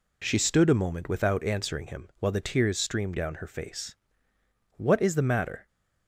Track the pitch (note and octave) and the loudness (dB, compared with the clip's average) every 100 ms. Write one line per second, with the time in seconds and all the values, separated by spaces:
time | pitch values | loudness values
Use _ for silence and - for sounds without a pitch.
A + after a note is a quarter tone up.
0 | _ _ - A2 - D3+ E3 A#2+ F#2 E2+ | _ _ -2 0 2 4 6 4 2 -4
1 | E2+ F#2 G2+ G2 G2+ G2+ - D2+ - - | -4 0 2 2 0 -4 -4 -6 -8 -12
2 | - _ G2+ G2 - C3 A2+ F#2 - A2+ | -14 _ -2 0 0 2 2 2 -2 -2
3 | G2 E2+ D#2+ D#2 F2 - - - - - | -2 -4 -4 -6 -10 -10 -10 -10 -14 -16
4 | _ _ _ _ _ _ _ - A2+ G#3+ | _ _ _ _ _ _ _ -4 0 2
5 | F#3+ D#3 C3 A#2+ F2+ - _ _ _ _ | 2 2 2 2 -2 -8 _ _ _ _